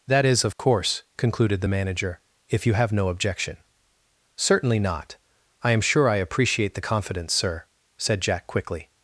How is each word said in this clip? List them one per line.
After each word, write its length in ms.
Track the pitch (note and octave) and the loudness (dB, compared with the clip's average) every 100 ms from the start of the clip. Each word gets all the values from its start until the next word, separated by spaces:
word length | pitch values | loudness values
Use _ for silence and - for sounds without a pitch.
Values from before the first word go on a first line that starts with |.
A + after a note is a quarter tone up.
| - | 2
"That 180 | C3+ | 4
is, 180 | C3+ B2+ | 4 4
of 140 | A2 - | 0 0
course," 460 | C3+ A2 - - _ - | 2 2 0 -6 _ -2
concluded 440 | A#2+ - A2 G2 | -2 2 2 2
the 80 | F#2+ | 0
manager, 520 | G2 F#2+ F2+ F#2+ F2 _ _ _ | 0 -2 -4 -6 -8 _ _ _
"if 160 | A2 | 0
you 80 | A#2+ | 2
have 180 | G#2+ A#2 | 2 2
no 180 | G#2 F#2+ | 2 0
objection." 480 | F2+ G#2 F2+ - - _ _ _ _ _ _ _ | 0 -4 -4 -8 -10 _ _ _ _ _ _ _
"Certainly 440 | - - G3 B2+ A2 | -6 2 2 2 0
not. 380 | G2+ D#2+ - - _ _ _ _ | 0 -4 -8 -20 _ _ _ _
I 80 | A#2+ | 0
am 100 | A2+ | 2
sure 260 | - D#3 C3 | 2 2 2
I 100 | G#2 | 2
appreciate 580 | F#2 - B2 - G2+ | -2 0 0 0 -2
the 60 | - | -4
confidence, 540 | - A2 - F#2 E2+ | -2 -4 -2 -8 -4
sir," 320 | - G2 E2 - _ _ _ | -2 -2 -4 -12 _ _ _
said 240 | - G#2 | -2 -2
Jack 260 | G2 F2 - | 0 -2 -2
quickly. 420 | G#2+ - E2 - _ | -6 -4 -10 -10 _